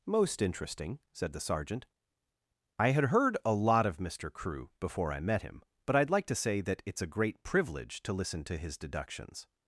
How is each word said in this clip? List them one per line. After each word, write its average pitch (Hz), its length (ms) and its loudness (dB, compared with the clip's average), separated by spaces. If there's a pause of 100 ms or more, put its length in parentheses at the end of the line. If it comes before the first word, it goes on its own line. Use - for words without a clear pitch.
"Most 202 360 2
interesting," 92 580 -2 (140)
said 82 180 -4
the 71 80 -8
sergeant. 85 460 -4 (920)
"I 113 100 6
had 143 160 4
heard 226 400 4
a 113 80 4
lot 110 320 6
of 82 140 0
Mister 85 320 -6
Crewe 69 480 -6
before 85 340 -2
I 71 60 -4
met 98 240 0
him, - 200 -12 (260)
but 135 100 2
I'd 143 140 4
like 196 160 2
to 123 100 -2
say 104 240 0
that 95 240 -2
it's - 180 -6
a 82 140 -6
great 110 260 -2
privilege 78 600 -2
to 107 100 -4
listen 92 320 -2
to 85 140 -4
his 80 180 -6
deductions." - 720 -8 (180)